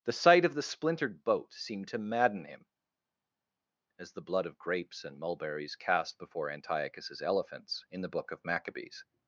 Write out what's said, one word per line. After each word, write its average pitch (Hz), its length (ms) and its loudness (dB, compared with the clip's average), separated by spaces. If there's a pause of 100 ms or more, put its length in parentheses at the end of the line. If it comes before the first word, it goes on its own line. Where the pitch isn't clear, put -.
The 120 80 0
sight 175 340 8
of 147 100 2
the 143 80 -2
splintered 151 600 -2
boat 104 300 2
seemed 98 360 -8
to 117 100 -4
madden 107 460 2
him, 69 200 -16 (1300)
as 90 140 -12
the 87 80 -10
blood 87 260 0
of 78 100 -10
grapes 87 460 -4
and 71 160 -12
mulberries 78 560 -4
cast 85 420 0
before 78 320 -6
Antiochus's 73 720 -6
elephants 87 680 -2
in 92 100 -6
the 90 60 -4
book - 240 -6
of - 120 -12
Maccabees. - 640 -6 (220)